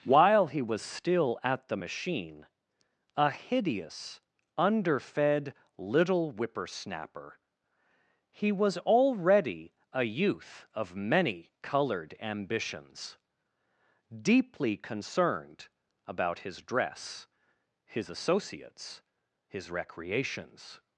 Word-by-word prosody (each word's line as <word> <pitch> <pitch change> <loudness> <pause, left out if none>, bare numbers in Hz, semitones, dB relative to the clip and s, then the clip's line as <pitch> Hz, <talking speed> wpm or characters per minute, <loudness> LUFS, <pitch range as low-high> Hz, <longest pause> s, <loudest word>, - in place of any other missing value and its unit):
While 205 -2 +8
he 145 -1 -3
was 110 -3 -3
still 175 -9 0
at 130 +1 -1
the - - -3
machine, 80 - -6 0.7
a 145 0 +5
hideous, 250 - -4 0.4
underfed 150 - +2 0.2
little 165 - +2
whippersnapper, 115 -4 -8 0.9
he 210 0 0
was 200 -2 +2
already 195 - +4 0.2
a 130 -1 0
youth 110 - -2
of 95 -5 -6
many 105 - +1
coloured 140 - -1
ambitions, 100 -10 -6 1.1
deeply 240 - +3
concerned 100 - -2 0.4
about 85 -1 -2
his - - -10
dress, - - -4 0.6
his - - -6
associates, - - -4 0.5
his - - -10
recreations. - - -5
140 Hz, 85 wpm, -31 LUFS, -, 1.1 s, While